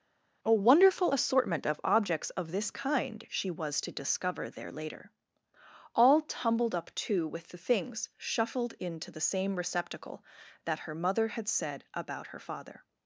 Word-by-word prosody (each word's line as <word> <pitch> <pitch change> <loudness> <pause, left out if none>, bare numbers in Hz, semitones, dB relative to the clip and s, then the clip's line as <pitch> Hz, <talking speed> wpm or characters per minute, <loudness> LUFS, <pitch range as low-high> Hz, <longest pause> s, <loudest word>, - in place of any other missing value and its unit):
A 225 - +5
wonderful 305 - +7
assortment 255 - +2
of 150 0 -1
objects 200 -8 +2
of 165 -1 -5
this 200 +2 -1
kind 250 -5 -2
she 190 - -2
was 155 -4 -2
to - - -5
discover 180 +6 -2
there - - -9
later, 155 0 -8 0.8
all 265 +6 +8
tumbled 230 -7 0
up 170 - -4
too 180 -6 0
with 165 +1 -8
the 175 - -11
things, 225 +5 -1
shuffled 240 +1 -1
into 165 -3 -6
the 155 - -10
same 190 +2 +1
receptacle, 175 0 -4 0.4
that - - -1
her 155 - -7
mother 190 +7 +1
had 220 -1 -6
said 145 -4 -1
about - - -6
her - - -11
father. - - -10
195 Hz, 155 wpm, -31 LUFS, 170-235 Hz, 0.8 s, all